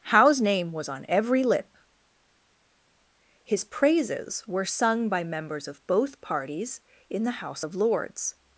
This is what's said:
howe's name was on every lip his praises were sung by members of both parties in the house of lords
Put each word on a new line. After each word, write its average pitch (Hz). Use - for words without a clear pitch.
howe's 262
name 190
was 156
on 139
every 240
lip -
his -
praises 285
were 190
sung 226
by 185
members 156
of -
both 247
parties 151
in 208
the 240
house 143
of 160
lords 202